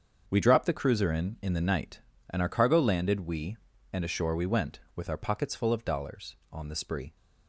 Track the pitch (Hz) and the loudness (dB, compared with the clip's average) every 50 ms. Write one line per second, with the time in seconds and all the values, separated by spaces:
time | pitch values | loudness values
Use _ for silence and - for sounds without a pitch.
0 | _ _ _ _ _ - 98 101 90 117 131 156 - - 160 - - 135 120 104 | _ _ _ _ _ 0 0 4 6 6 6 6 4 0 -2 0 2 2 2 4
1 | 104 85 80 80 85 95 117 - - 95 90 85 85 92 95 80 - - - - | 2 2 2 0 0 -2 -6 -6 -4 -2 0 0 2 2 2 0 -2 -6 -14 -20
2 | _ _ _ _ _ - - 90 90 87 - - 117 127 151 170 143 113 92 87 | _ _ _ _ _ -6 -2 -2 -2 0 2 2 4 4 4 4 4 4 2 2
3 | 90 92 101 101 87 82 82 78 76 90 110 - _ _ _ _ _ _ - 92 | 2 0 0 0 -2 -4 -4 -4 -4 -6 -8 -10 _ _ _ _ _ _ -6 -4
4 | 85 82 - - 87 80 80 82 87 92 110 113 80 69 - - - _ _ - | -4 -4 -4 -2 -2 0 0 0 0 0 0 0 -2 -4 -8 -14 -20 _ _ -10
5 | 87 - 78 - - - 107 - - - - - - 113 117 113 - - 76 71 | -6 -6 -6 -4 -2 -4 -2 -4 -4 -6 -6 -4 -2 -2 -2 -2 -2 -4 -4 -4
6 | 71 69 - - - - - _ _ _ - 80 76 76 76 - - - 80 71 | -4 -8 -12 -14 -16 -18 -18 _ _ _ -10 -10 -8 -8 -8 -10 -8 -8 -8 -8
7 | 67 71 _ _ _ _ _ _ _ | -8 -12 _ _ _ _ _ _ _